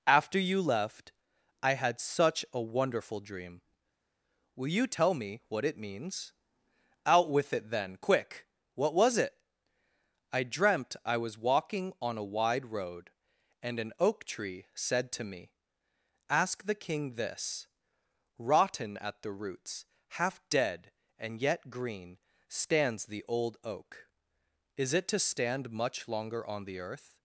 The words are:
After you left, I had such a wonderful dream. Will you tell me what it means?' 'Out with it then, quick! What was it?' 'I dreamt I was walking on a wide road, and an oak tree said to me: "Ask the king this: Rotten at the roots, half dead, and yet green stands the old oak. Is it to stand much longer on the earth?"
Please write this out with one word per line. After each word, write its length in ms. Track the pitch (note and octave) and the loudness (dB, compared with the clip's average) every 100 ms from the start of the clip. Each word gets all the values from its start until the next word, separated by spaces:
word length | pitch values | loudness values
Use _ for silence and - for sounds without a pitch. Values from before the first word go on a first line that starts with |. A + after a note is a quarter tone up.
| - | 8
After 320 | C#3+ - G3 | 6 6 0
you 220 | F#3 F#3+ | 2 2
left, 500 | E3+ A2+ G#2+ - - _ _ _ _ _ | 2 2 0 -6 -20 _ _ _ _ _
I 120 | C3 | 0
had 260 | C3+ C3 A#2 | 2 0 -2
such 440 | - - D#3+ - - | -6 4 4 4 -4
a 80 | B2 | -4
wonderful 580 | A2+ A#2+ C3 A#2 - G#2+ | -2 0 0 -2 -6 -10
dream. 420 | G2+ G2 F2+ F2 _ _ _ _ _ _ _ _ _ | -8 -12 -12 -16 _ _ _ _ _ _ _ _ _
Will 140 | - C3 | -6 0
you 180 | F#3 B3+ | 0 0
tell 280 | - E3+ | 4 4
me 280 | E3 G#2 G#2+ _ | 4 -4 -8 _
what 180 | G#2+ C#3+ | -2 -2
it 120 | - | -4
means?' 560 | G#2+ G2 E3+ - - _ _ _ _ _ _ _ - | -10 -8 -10 -10 -12 _ _ _ _ _ _ _ 6
'Out 240 | F3 E3+ | 6 6
with 240 | C#3+ C#3 | 2 2
it 160 | B2 G#2+ | -4 -2
then, 260 | A2 F#2+ F#2 | -4 -4 -6
quick! 520 | - E3 - - _ _ _ | 4 4 2 -18 _ _ _
What 200 | - D3 | -2 2
was 220 | E3 A#3+ A3+ | 6 6 4
it?' 240 | C3 _ _ _ _ _ _ _ _ _ _ | 0 _ _ _ _ _ _ _ _ _ _
'I 100 | C3 | -4
dreamt 520 | B2+ C#3+ G#3 E3+ B2 - A2+ | -2 2 4 4 -2 -8 -2
I 100 | A#2 | 0
was 220 | A#2 G#2+ | -2 -2
walking 560 | A#2 C#3 - G3+ F#3 - | 2 2 2 -6 -6 -4
on 160 | A#2+ A2+ | -4 -4
a 140 | G2+ | -4
wide 340 | G#2 A2+ B2+ B2+ | 0 2 0 -2
road, 460 | G#2+ F2+ F2 - _ _ _ _ _ | -6 -4 -8 -16 _ _ _ _ _
and 180 | A#2+ A#2 | -6 -6
an 140 | A2 - | -6 2
oak 280 | F#3+ A3 - | 2 2 -10
tree 400 | - G2+ F2+ - | -8 -6 -8 -14
said 360 | - - B2+ B2+ | -10 -2 -2 -2
to 100 | - | -8
me: 300 | G#2+ F#2 - _ _ _ _ _ _ _ _ | -8 -10 -16 _ _ _ _ _ _ _ _
"Ask 360 | D3 F#3 - | 2 2 -4
the 180 | F#3+ G#3 | -4 -6
king 300 | - D3+ C#3+ | -2 -4 -4
this: 560 | A#2 G#2 F#2 - - - _ _ _ _ _ _ - | -4 -6 -4 -10 -10 -14 _ _ _ _ _ _ -8
Rotten 600 | A#2 D3+ F#3+ - A2 G2+ | 4 6 4 0 -8 -6
at 240 | G#2 - | -8 -6
the 100 | G#2+ | -10
roots, 540 | G2 G2+ F2 - - - _ _ - | -6 -8 -8 -12 -12 -14 _ _ -4
half 220 | F3+ - _ | -4 -4 _
dead, 420 | C#3 A2 F2 - _ _ _ | 2 2 -2 -14 _ _ _
and 220 | A2+ A2+ | -8 -2
yet 300 | C3+ E3+ C3 | 0 0 -4
green 480 | A#2+ B2 G2+ F2+ F2+ _ _ _ | -6 -6 -6 -12 -18 _ _ _
stands 560 | - - D#3 C#3 A2 - | -8 0 2 2 -2 -6
the 180 | G#2 | -8
old 340 | - A#2+ A#2 A2 | -4 -2 -2 -4
oak. 440 | A2+ F#2 - - - _ _ _ _ _ _ - | -8 -8 -12 -20 -20 _ _ _ _ _ _ -4
Is 160 | C3 | 0
it 160 | E3 F3+ | 0 0
to 120 | G3+ | 0
stand 500 | - - A#2+ C3 A#2+ | 0 0 0 -2 -4
much 400 | A2 B2 - - | -2 -2 -2 -4
longer 360 | A2 A2 A#2 A2 | -4 -2 -6 -6
on 200 | G#2 G2 | -8 -6
the 120 | F#2 | -8
earth?" 360 | F2+ C#3 - _ | -8 -10 -14 _